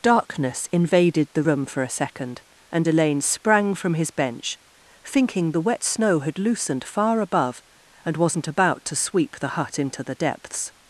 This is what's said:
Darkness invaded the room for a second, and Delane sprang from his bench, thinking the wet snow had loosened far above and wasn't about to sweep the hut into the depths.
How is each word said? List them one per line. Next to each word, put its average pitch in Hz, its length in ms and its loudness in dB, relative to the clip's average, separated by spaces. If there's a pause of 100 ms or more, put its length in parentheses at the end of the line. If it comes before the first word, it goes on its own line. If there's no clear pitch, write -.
Darkness 185 680 0
invaded 175 640 4
the 156 100 0
room 143 240 2
for 135 180 -4
a 120 60 -4
second, 127 520 -6 (300)
and 165 140 2
Delane 156 380 4
sprang 208 520 2
from 180 220 -2
his 160 160 -2
bench, - 480 -4 (440)
thinking 196 480 0
the 160 100 0
wet 226 220 -2
snow 208 360 2
had 147 180 -4
loosened 190 460 -2
far 226 360 0
above 165 440 0 (420)
and 160 100 -2
wasn't 160 320 0
about 160 380 2
to - 100 -8
sweep - 440 -2
the - 180 -4
hut 151 220 -4
into 135 260 -4
the 131 100 -6
depths. - 600 -6 (160)